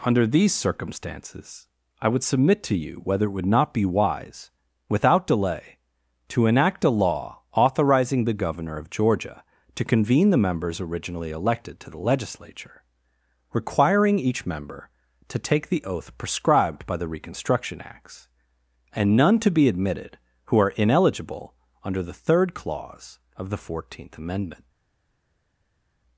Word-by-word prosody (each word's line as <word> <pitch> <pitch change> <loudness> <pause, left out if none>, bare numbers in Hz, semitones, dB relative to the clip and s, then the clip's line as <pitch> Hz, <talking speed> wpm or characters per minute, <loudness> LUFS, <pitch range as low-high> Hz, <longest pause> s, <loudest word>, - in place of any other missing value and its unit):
Under 120 -1 +4
these 165 - +4
circumstances - - -6 0.3
I - - +1
would 125 +4 +1
submit 165 +10 +3
to 105 - -1
you 80 - -9
whether 95 +3 0
it 100 - -8
would 95 +2 0
not 120 +5 +4
be 110 -7 0
wise, 100 +2 -2 0.4
without - - +3
delay, - - -2 0.5
to 115 -2 +2
enact 140 - +3
a 160 - +6
law 100 -8 -1
authorizing 130 -2 +3
the 110 -3 -2
governor 80 -3 -5
of 80 +1 -15
Georgia 110 -4 -1 0.3
to - - -3
convene 125 - +4
the 175 - +4
members 85 -2 -2
originally 85 -1 -7
elected 100 +10 -4
to - - -16
the - - -14
legislature, - - -5 0.7
requiring 205 +1 +3
each 130 - -2
member 75 -4 -9 0.4
to - - -5
take 150 0 -1
the 175 -4 -1
oath 90 -4 -8
prescribed - - +1
by 90 - -3
the 85 0 -6
reconstruction 80 -1 -4
acts, - - -18 0.7
and 105 -1 +2
none 175 - +6
to 210 -2 +2
be 150 -6 +5
admitted 95 -3 -4 0.3
who - - +3
are - - +4
ineligible - - +1 0.3
under 95 -1 -4
the 90 -1 -11
third 175 +2 +2
clause - - -10 0.2
of 95 +2 -9
the 105 - -3
fourteenth 80 -3 -12
amendment. 90 +1 -7
105 Hz, 140 wpm, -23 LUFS, 90-135 Hz, 0.7 s, a